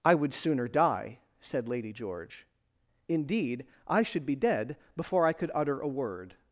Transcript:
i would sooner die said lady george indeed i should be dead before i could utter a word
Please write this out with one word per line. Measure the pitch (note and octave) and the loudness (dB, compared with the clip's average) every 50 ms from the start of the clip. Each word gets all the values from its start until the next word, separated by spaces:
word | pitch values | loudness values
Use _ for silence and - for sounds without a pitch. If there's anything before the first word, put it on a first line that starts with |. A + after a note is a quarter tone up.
| - | 8
i | D#3+ F3 | 6 6
would | D3+ D3 D3 B2+ | 6 4 0 -2
sooner | - - D#3+ D3+ B2+ A#2+ | -2 0 0 0 0 0
die | G#2+ - D3 E3 D#3 A2 F#2+ G#2+ G#2+ C3 - _ _ _ _ | 0 2 2 4 4 2 -2 -4 -8 -12 -16 _ _ _ _
said | - - - C3+ A2+ A#2 | -12 -4 -4 -4 -2 -2
lady | B2 B2 A2 A2 G#2+ | -4 -4 -4 -8 -8
george | A2+ A#2 G2 F2+ F2 E2+ - - - - _ _ _ _ _ _ _ _ _ _ _ _ | -8 -6 -6 -6 -8 -10 -12 -16 -20 -20 _ _ _ _ _ _ _ _ _ _ _ _
indeed | - E3 D#3+ D3+ C#3 G3+ A3+ E3+ A#2+ B2 B2 - - - _ _ | -2 -2 -2 0 0 0 0 0 0 -2 -4 -8 -16 -20 _ _
i | - E3+ G#3 | 0 2 2
should | A3+ - - E3+ C#3 | 2 2 -2 -4 -2
be | C#3 C#3 | -2 0
dead | C3+ A3+ A#3+ F#3 G#2+ G#2+ B2+ D3 _ _ _ _ | 2 2 2 2 0 -2 -4 -8 _ _ _ _
before | D#3+ E3 - F#3 F3+ E3 | -8 -6 0 2 4 4
i | D#3+ | 4
could | E3 - F3 E3 - | 2 0 -4 -2 0
utter | D3+ D3+ C#3+ C#3 C3+ | 0 0 0 0 -2
a | - D3 | -4 -4
word | C3+ C#3 C3+ G#2+ F#2 F2+ F#2 F#2 - _ _ _ | -2 -2 -4 -4 -4 -6 -10 -14 -16 _ _ _